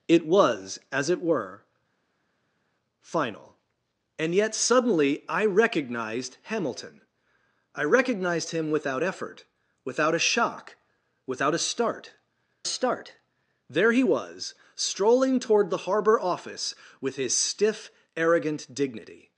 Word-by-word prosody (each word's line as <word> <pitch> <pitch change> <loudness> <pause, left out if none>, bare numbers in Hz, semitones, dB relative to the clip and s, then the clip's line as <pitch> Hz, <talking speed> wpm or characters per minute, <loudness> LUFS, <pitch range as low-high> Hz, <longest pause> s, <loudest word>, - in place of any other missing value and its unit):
It 165 -1 +5
was, 95 - +3
as 140 +4 -1
it 180 - +1
were, 100 - -2 1.4
final. - - -5 0.6
And 160 +3 -2
yet, 215 +2 +2
suddenly, 220 - +3
I 215 - 0
recognized 130 - 0
Hamilton. 225 - -6 0.7
I - - -4
recognized 180 -11 +1
him 160 -2 -3
without 140 -3 -2
effort, - - -6 0.4
without - - 0
a - - 0
shock, - - +1 0.5
without 135 +4 0
a 160 - 0
start 220 +8 -2 0.5
start. - - -3 0.5
There 230 - +4
he 260 +3 +4
was, 255 - -2 0.2
strolling 255 +5 +3
toward 210 -5 +2
the 185 - -3
Harbour 210 +4 +3
Office 180 -1 -4 0.3
with 135 -1 -5
his 135 - 0
stiff, 215 +1 0 0.2
arrogant 160 -4 0
dignity. 130 -4 -6
170 Hz, 115 wpm, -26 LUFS, 140-220 Hz, 1.4 s, It